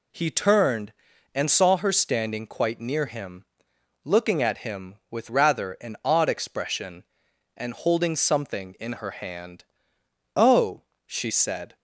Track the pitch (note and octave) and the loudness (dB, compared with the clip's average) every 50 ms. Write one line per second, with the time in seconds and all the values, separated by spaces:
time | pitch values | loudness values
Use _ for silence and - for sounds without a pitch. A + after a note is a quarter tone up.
0 | _ _ _ - E3+ D#3+ - - - G3+ G#3 G#3+ F3+ C#3 A#2+ A2 G#2 G#2 _ _ | _ _ _ -4 -4 -2 -2 0 4 4 4 6 4 2 2 -2 -6 -10 _ _
1 | _ _ _ _ _ _ _ C3+ D3 D3+ - - F#3+ F3+ F#3+ E3+ E3 G3 - - | _ _ _ _ _ _ _ -2 0 2 4 6 6 6 4 4 2 0 0 0
2 | - - C3 A2+ A2+ A2 G#2+ G#2+ A2 - - - B2 A2+ A#2 - A#2 A#2+ C#3 D#3 | 0 0 0 -2 -2 -2 -4 -6 -8 -10 -4 -2 -2 -2 -2 -4 -6 -4 -2 -2
3 | D3 A#2 A2+ A#2 G2+ F#2 F2+ F#2 _ _ _ _ _ _ _ _ _ _ _ _ | -4 -4 -6 -10 -10 -10 -14 -18 _ _ _ _ _ _ _ _ _ _ _ _
4 | _ C#3 F3+ A3+ A3+ - F#3+ D#3 B2 A2+ - - - A#2+ G#2 G2 F#2+ F#2 G#2 _ | _ 2 2 2 4 2 0 2 2 0 0 -2 -8 -8 -8 -8 -10 -14 -16 _
5 | _ _ - A#2 - - A2+ C3+ D3 D3+ C#3 A2 G2+ F#2 F#2 _ - A#2 G#2+ - | _ _ -10 -10 -8 -2 2 4 4 4 4 0 -4 -8 -8 _ -12 -12 -12 -6
6 | - C3 D#3 E3 D#3+ C#3+ A#2+ - - - _ G#2+ F2+ - - - G2+ F#2 F2 F2 | -2 0 2 2 2 0 0 -2 -6 -6 _ -6 -6 -4 -6 -8 -8 -10 -12 -16
7 | _ _ _ _ _ _ _ _ _ _ _ - B2 B2 A#2 - - E3+ E3+ E3+ | _ _ _ _ _ _ _ _ _ _ _ -8 -8 -8 -8 -2 0 0 2 2
8 | E3+ E3 D#3+ - - - D#3 C#3+ C#3+ - - G2+ F#2+ F#2 F#2 _ A2 A#2 A#2+ - | 2 0 0 0 2 2 2 0 0 -4 -6 -8 -8 -10 -12 _ -8 -8 -8 -6
9 | A2 G2 - - G#2 F#2 F2+ F2 F2 F2+ F2 - _ _ _ _ _ _ _ _ | -8 -10 -8 -8 -10 -10 -8 -10 -12 -12 -16 -18 _ _ _ _ _ _ _ _
10 | _ _ _ _ _ _ _ - G#3+ B3+ B3+ F#3 A#2+ F#2+ F2+ - _ _ _ _ | _ _ _ _ _ _ _ 4 6 6 6 6 4 0 -4 -12 _ _ _ _
11 | _ _ - - - A2+ - - - G#2 F#2+ F2+ F2 - _ _ | _ _ -10 -6 -4 -2 0 0 0 0 -2 -6 -8 -12 _ _